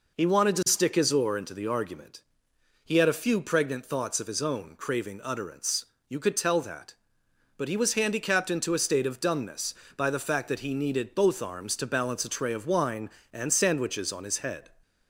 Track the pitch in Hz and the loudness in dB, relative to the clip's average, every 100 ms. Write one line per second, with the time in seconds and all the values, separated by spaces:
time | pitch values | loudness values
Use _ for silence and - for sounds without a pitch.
0 | _ - 170 196 208 185 180 - 175 170 | _ 0 4 6 4 4 2 4 4 4
1 | 143 143 113 104 92 98 107 120 101 82 | 4 4 2 0 -4 -6 -2 -2 -2 -8
2 | 76 - _ _ _ _ _ _ _ 160 | -14 -20 _ _ _ _ _ _ _ 4
3 | 160 - 240 214 147 160 143 127 - 139 | 4 2 0 0 2 2 2 -4 -4 -4
4 | 113 - 113 101 151 123 82 78 - 123 | -2 -4 -4 -2 -2 -4 -6 -10 -2 -2
5 | 101 98 131 120 90 71 - - - _ | -2 -10 -6 -6 -6 -6 -4 -4 -6 _
6 | _ 139 202 196 175 170 120 76 - - | _ -2 0 2 2 2 0 -12 -16 -20
7 | _ _ _ _ _ - 135 202 233 220 | _ _ _ _ _ -8 -4 0 2 2
8 | 214 208 - 190 185 170 165 165 - 143 | 0 -2 2 0 2 -2 0 0 2 2
9 | 131 127 175 160 104 73 - - - - | 2 -2 0 0 -4 -6 -8 -8 -18 -2
10 | 139 139 - 143 - 131 139 135 143 131 | -2 0 0 -2 0 -4 -2 -2 0 0
11 | 113 - 196 143 101 90 104 - 123 131 | -2 4 4 2 -6 -8 -6 -6 -2 -2
12 | 123 120 123 - 127 113 123 185 139 110 | -2 -4 -6 -4 -2 -2 0 2 2 -2
13 | 107 - _ 117 135 - 196 156 120 - | -8 -14 _ -8 0 2 4 2 0 -2
14 | 92 92 101 - 135 85 - _ _ _ | -6 -6 -6 -6 -4 -8 -14 _ _ _